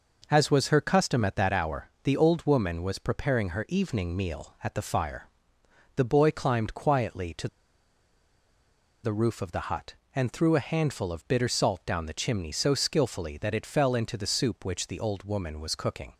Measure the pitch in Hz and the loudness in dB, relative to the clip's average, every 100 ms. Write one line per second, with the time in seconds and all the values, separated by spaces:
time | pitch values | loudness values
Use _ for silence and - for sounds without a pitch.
0 | _ _ - 151 147 143 - 151 - 190 | _ _ 2 4 6 4 4 2 4 2
1 | - 160 98 - 95 98 80 76 - _ | 4 2 2 2 2 2 -2 -4 -10 _
2 | - 135 160 170 147 139 92 85 92 95 | -2 4 4 4 2 2 2 -2 -4 -4
3 | - - 147 127 98 90 - 185 185 107 | -4 -4 0 0 0 -4 -2 -2 0 -2
4 | 87 87 92 73 67 _ 110 - - 101 | -2 -2 -4 -6 -12 _ -6 -6 -2 -2
5 | 76 64 - _ _ _ _ _ _ - | -2 -6 -14 _ _ _ _ _ _ -2
6 | 120 147 156 - 143 117 107 - - 139 | 2 4 4 2 0 0 -2 -2 0 2
7 | 104 - 87 - - _ _ _ _ _ | 0 -4 -8 -6 -10 _ _ _ _ _
8 | _ _ _ _ _ _ _ _ _ _ | _ _ _ _ _ _ _ _ _ _
9 | 113 104 117 - 90 90 - 76 - - | -2 2 0 0 -6 -6 -4 -6 -6 -20
10 | _ 135 123 - 165 160 - 160 151 - | _ -2 -2 2 2 2 0 -2 -2 -2
11 | 92 85 _ 123 120 - 127 92 - 87 | -4 -6 _ 0 2 2 0 0 -4 -4
12 | 78 - - 107 80 - 143 139 - 165 | -4 -4 -2 -2 -4 -2 0 0 0 0
13 | 127 - 80 73 107 107 - 156 135 123 | 0 -2 -8 -4 -4 -4 -2 0 2 2
14 | 110 107 107 - 135 - 98 87 - 95 | -2 -4 -4 0 -2 -2 -6 -6 -6 -4
15 | 110 98 98 104 82 76 78 - 117 - | -4 -4 -4 -4 -4 -6 -8 -4 -4 -6
16 | 69 | -14